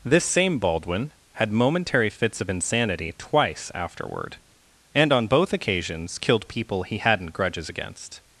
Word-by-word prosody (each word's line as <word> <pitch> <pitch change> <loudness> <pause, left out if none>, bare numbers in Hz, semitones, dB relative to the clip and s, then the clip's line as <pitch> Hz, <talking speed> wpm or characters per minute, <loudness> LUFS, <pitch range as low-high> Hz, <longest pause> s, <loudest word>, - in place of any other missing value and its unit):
This 165 +2 +4
same 175 -1 +3
Baldwin 95 - -2 0.2
had 110 -1 0
momentary 125 0 +2
fits 110 +1 -2
of 105 - -5
insanity 90 -3 -1
twice - - 0
afterward, - - -8 0.6
and 150 0 +6
on 120 -4 +3
both 175 - +3
occasions 85 - -2
killed 100 +4 +1
people 100 -5 -4
he 110 +4 -6
hadn't 105 -7 +2
grudges - - -3
against. - - -10
110 Hz, 145 wpm, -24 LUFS, 90-140 Hz, 0.6 s, and